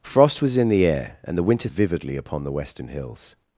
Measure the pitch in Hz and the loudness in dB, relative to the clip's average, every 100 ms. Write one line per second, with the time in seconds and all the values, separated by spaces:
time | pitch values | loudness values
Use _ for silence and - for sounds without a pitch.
0 | - 127 143 - 143 123 117 101 90 71 | 0 4 4 4 0 2 2 4 4 2
1 | 57 - - 87 87 117 - 73 101 85 | -4 -12 -6 -2 2 0 0 0 0 0
2 | 69 67 - 76 71 71 71 - 64 69 | -6 -8 -8 -8 -6 -6 -8 -12 -10 -10
3 | 65 57 - - _ | -12 -12 -14 -14 _